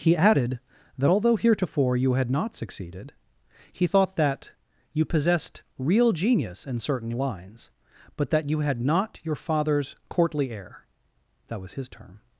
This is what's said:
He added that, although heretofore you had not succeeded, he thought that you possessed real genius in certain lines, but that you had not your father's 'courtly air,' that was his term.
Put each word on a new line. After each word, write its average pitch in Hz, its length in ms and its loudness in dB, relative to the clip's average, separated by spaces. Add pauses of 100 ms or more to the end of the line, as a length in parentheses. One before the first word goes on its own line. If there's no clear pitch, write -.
He 160 160 4
added 147 420 2 (380)
that, 139 140 2
although 208 260 4
heretofore 156 600 2
you 127 160 2
had 127 180 0
not 170 240 -2
succeeded, 92 560 -10 (640)
he - 120 0
thought 190 340 2
that 143 360 -2 (400)
you 151 140 0
possessed 165 560 0 (160)
real 208 340 4
genius 160 540 0
in 123 140 -4
certain 117 280 -4
lines, 113 640 -6 (480)
but 147 100 0
that 156 180 0
you 151 140 -2
had 147 180 0
not 156 460 -2
your 156 120 -2
father's 151 600 -2 (140)
'courtly 147 400 0
air,' 104 340 -12 (640)
that 107 140 -6
was 95 100 -12
his 135 160 -8
term. 87 320 -18 (200)